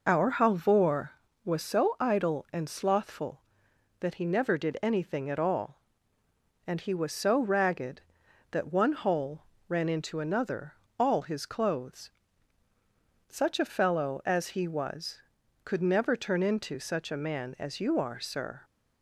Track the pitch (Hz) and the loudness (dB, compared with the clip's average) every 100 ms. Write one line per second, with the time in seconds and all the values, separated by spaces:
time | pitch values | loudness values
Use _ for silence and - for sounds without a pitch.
0 | - 170 202 - 226 185 202 208 175 143 | 4 4 4 4 4 4 6 6 6 2
1 | 143 - _ _ 190 160 - 202 370 - | -4 -14 _ _ -4 -4 0 2 2 2
2 | 254 208 175 147 - 170 151 - 196 196 | 2 2 2 -2 -4 -6 -6 -2 2 2
3 | - - 147 - _ _ _ _ _ _ | 0 -8 -8 -8 _ _ _ _ _ _
4 | 180 - 175 190 254 165 160 - 214 214 | -6 -4 0 0 2 0 0 -2 0 0
5 | 170 151 135 143 170 156 104 - _ _ | -2 -6 -4 0 0 0 -2 -12 _ _
6 | _ _ _ _ _ _ - 170 - 180 | _ _ _ _ _ _ -6 -6 -2 -2
7 | 156 - 196 254 214 196 190 175 127 - | -2 0 2 2 2 2 2 0 -8 -10
8 | _ _ _ _ _ 170 147 180 233 302 | _ _ _ _ _ -4 0 2 2 2
9 | 202 160 135 156 _ _ _ 170 165 160 | 0 0 -2 -8 _ _ _ 0 0 -2
10 | - 160 156 208 254 117 147 _ _ - | -4 -6 -2 -2 -2 -4 -8 _ _ 0
11 | 254 196 139 147 - - 220 143 127 - | 2 2 0 -6 -6 -2 0 0 -6 -16
12 | - _ _ _ _ _ _ _ _ _ | -20 _ _ _ _ _ _ _ _ _
13 | _ _ _ - 311 - 294 - 185 170 | _ _ _ -2 0 0 -4 2 2 2
14 | 139 135 - 180 - 190 175 156 135 - | 0 -4 0 0 0 -4 -2 -2 -4 -6
15 | - - _ _ _ _ - 180 180 190 | -12 -14 _ _ _ _ -4 0 4 4
16 | 233 233 - 175 190 214 - 139 - 165 | 2 -2 0 0 2 0 -4 -8 -4 -6
17 | - 147 156 147 127 135 143 - 214 320 | -4 -4 -4 -4 -6 -8 -8 -4 0 0
18 | 131 120 - 143 123 127 _ _ _ _ | 0 -6 -8 -6 -6 -10 _ _ _ _